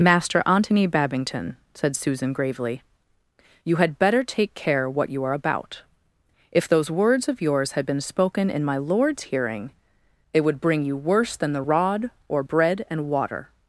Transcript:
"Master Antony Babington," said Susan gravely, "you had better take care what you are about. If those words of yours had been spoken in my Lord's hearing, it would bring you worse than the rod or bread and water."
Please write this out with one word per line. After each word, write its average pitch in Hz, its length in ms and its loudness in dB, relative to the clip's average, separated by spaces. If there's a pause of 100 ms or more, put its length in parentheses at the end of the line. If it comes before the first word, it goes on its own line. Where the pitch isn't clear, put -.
"Master 175 460 4
Antony 202 400 2
Babington," 131 680 -2 (180)
said 143 200 -2
Susan 135 380 -4
gravely, 131 480 -4 (840)
"you 165 100 2
had 165 220 2
better 226 260 4
take 214 300 -2
care 131 360 0
what 139 200 -2
you 135 140 -4
are 131 100 -2
about. 143 480 -4 (720)
If - 180 0
those 160 200 4
words 220 380 2
of 262 140 -4
yours 143 300 0
had 143 120 -2
been 139 160 -2
spoken 190 500 0
in 151 140 -2
my 139 140 -2
Lord's 214 460 0
hearing, 113 480 -4 (600)
it 156 80 4
would 151 220 0
bring 156 240 0
you 139 100 -2
worse 190 400 0
than 147 160 -4
the 143 100 -4
rod 185 520 0 (160)
or 139 160 -2
bread 160 480 0
and 151 200 -6
water." 135 420 -4 (180)